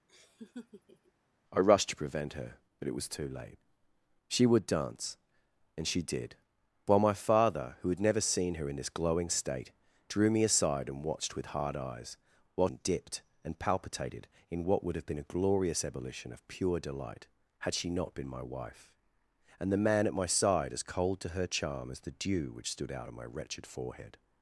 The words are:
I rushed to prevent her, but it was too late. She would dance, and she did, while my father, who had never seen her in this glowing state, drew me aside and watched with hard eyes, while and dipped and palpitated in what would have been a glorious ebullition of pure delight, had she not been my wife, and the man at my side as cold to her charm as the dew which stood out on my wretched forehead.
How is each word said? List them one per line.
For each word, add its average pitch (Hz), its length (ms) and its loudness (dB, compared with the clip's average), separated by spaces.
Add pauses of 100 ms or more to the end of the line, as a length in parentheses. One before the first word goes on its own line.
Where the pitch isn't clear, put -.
(1500)
I 98 120 2
rushed 98 280 6
to - 60 -8
prevent 73 380 -4
her, 60 240 -10 (200)
but 71 100 -4
it 58 80 -2
was - 120 -6
too 73 200 -6
late. 64 300 -10 (680)
She - 180 6
would 117 200 6
dance, 69 520 -2 (600)
and 80 100 -4
she 90 140 0
did, 64 340 -6 (500)
while 104 140 8
my 107 140 6
father, 98 680 2
who 90 80 0
had 90 120 0
never 107 200 4
seen 90 340 0
her 78 120 -4
in 71 80 -4
this 65 140 -6
glowing 82 400 0
state, 65 420 -4 (380)
drew 107 200 6
me 110 140 6
aside 71 460 2
and 69 160 -8
watched - 300 -4
with - 120 -6
hard 71 300 -2
eyes, 62 400 -8 (380)
while 92 120 4
and 64 180 -4
dipped - 380 -2 (220)
and 80 160 -6
palpitated 73 680 -2 (240)
in 85 140 -4
what 95 180 4
would 85 140 -2
have 80 80 -6
been 76 140 -4
a - 140 -12
glorious 95 520 2
ebullition 64 480 -8
of - 160 -18
pure 87 320 0
delight, 69 460 -8 (320)
had - 140 -2
she - 160 -4
not 87 260 -2
been 67 120 -6
my 64 160 -8
wife, 64 540 -10 (640)
and 95 100 0
the 98 140 4
man 107 220 6
at 78 60 0
my 90 120 0
side 87 480 2
as 62 100 -8
cold 90 380 -2
to 90 80 -6
her 90 180 -2
charm 67 420 -4
as 65 120 -10
the - 100 -8
dew 80 420 -2
which 57 180 -8
stood 67 200 -8
out 62 180 -8
on 58 80 -14
my 58 100 -12
wretched 62 420 -10
forehead. - 500 -10 (240)